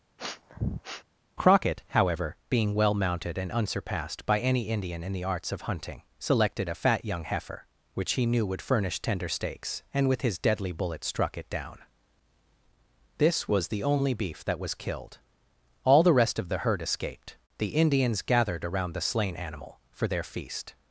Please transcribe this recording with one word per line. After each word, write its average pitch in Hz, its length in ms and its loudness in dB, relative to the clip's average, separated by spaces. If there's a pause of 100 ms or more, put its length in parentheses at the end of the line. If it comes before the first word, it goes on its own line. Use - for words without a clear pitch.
(1400)
Crockett, 185 500 6
however, 85 460 2 (140)
being 107 260 2
well 104 180 4
mounted 90 460 -2
and 92 100 -2
unsurpassed 98 800 -4
by 107 140 2
any 127 220 0
Indian 92 420 -4
in 98 80 -4
the 92 100 -2
arts 90 300 -2
of 95 100 -6
hunting, 87 400 -6 (160)
selected 110 500 2
a 85 60 -4
fat 117 320 0
young 87 200 -4
heifer, - 420 -6 (260)
which - 200 -2
he 123 120 2
knew 117 220 2
would 92 140 -4
furnish 104 380 0
tender 90 300 -2
steaks, - 540 -6 (100)
and 139 160 2
with 131 120 0
his 107 180 0
deadly 98 320 0
bullet 85 320 -4
struck - 340 -2
it 82 140 -10
down. 76 260 -6 (1400)
This - 280 2
was 98 200 2
the 101 160 -4
only 139 320 2
beef 95 300 -4
that 87 140 -2
was 90 140 -4
killed. 65 460 -8 (640)
All 139 180 8
the 170 120 6
rest 120 260 4
of 90 100 -6
the 90 100 -2
herd 101 220 0
escaped. - 560 -8 (220)
The 104 160 -2
Indians 135 480 2
gathered 104 420 0
around 90 280 -2
the 85 80 -4
slain 101 340 -2
animal 80 440 -10 (120)
for - 160 -2
their 87 160 0
feast. - 500 -8 (180)